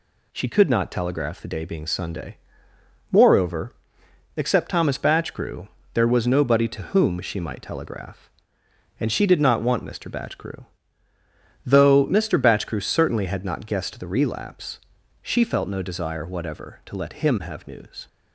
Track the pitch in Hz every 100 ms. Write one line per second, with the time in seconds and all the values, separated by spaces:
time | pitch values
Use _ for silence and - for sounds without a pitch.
0 | _ _ _ - 123 - 175 110 - -
1 | 90 87 73 - 90 82 82 80 76 -
2 | 85 80 - - _ _ _ _ _ _
3 | _ 196 233 113 87 80 110 _ _ _
4 | _ _ _ - 147 180 - 175 156 131
5 | 147 160 165 - 62 57 101 _ _ 117
6 | 117 120 120 135 127 113 117 - 95 196
7 | 127 87 - 98 82 62 - 71 71 -
8 | - - _ _ _ _ _ _ _ _
9 | 110 - 202 165 143 110 117 120 - -
10 | - 67 53 - - - - _ _ _
11 | _ _ _ _ _ _ 127 139 143 139
12 | - 202 - 151 120 107 - 107 - -
13 | 165 113 92 95 95 78 - 101 - -
14 | 87 101 135 - 57 - - - _ _
15 | _ _ - 240 233 107 92 95 90 87
16 | 82 80 87 90 82 76 - - - 98
17 | 80 - 151 113 87 76 - 67 - -
18 | - _ _